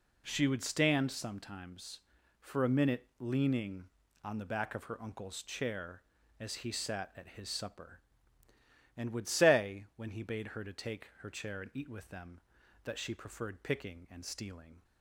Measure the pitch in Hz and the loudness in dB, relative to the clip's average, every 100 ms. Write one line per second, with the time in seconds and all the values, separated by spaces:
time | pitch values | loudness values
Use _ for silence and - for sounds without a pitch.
0 | _ _ - - 143 131 - - 156 143 | _ _ -6 4 4 4 0 4 6 6
1 | 135 - 117 101 - 98 90 90 - - | 2 -2 -6 -8 -8 -10 -10 -12 -14 -14
2 | _ _ _ _ - 139 127 131 143 123 | _ _ _ _ -2 4 6 6 6 4
3 | - _ 120 131 139 127 101 95 90 _ | -4 _ 0 4 4 4 -2 -8 -12 _
4 | _ _ 107 107 95 110 107 107 - 110 | _ _ -6 -6 -2 -2 0 -4 -6 -8
5 | 110 - 95 - - - 127 101 87 90 | -8 -8 -10 -10 -10 -2 -2 -2 -6 -12
6 | _ _ _ _ 110 - 117 - - 104 | _ _ _ _ -8 -6 -4 -4 -2 -4
7 | 92 - 92 - 98 - 101 - 85 87 | -4 -10 -14 -12 -6 -6 -6 -10 -18 -18
8 | _ _ _ _ _ _ _ _ _ - | _ _ _ _ _ _ _ _ _ -4
9 | 117 117 98 - 165 127 101 98 101 - | -2 -2 -2 8 10 10 6 -6 -12 -10
10 | 113 101 113 110 104 113 101 92 117 107 | -8 -6 -4 -4 -4 -8 -8 -6 -6 -6
11 | - - 107 - 110 98 95 131 147 110 | -10 -14 -10 -8 -6 -6 -6 -8 -8 -12
12 | - 95 87 90 _ _ _ _ - 110 | -10 -12 -12 -16 _ _ _ _ -8 -6
13 | - 113 - - 110 95 - 139 101 85 | -6 -6 -10 -6 -6 -6 -2 -2 -2 -12
14 | 87 87 87 - 101 87 80 85 _ _ | -14 -12 -10 -8 -8 -8 -16 -20 _ _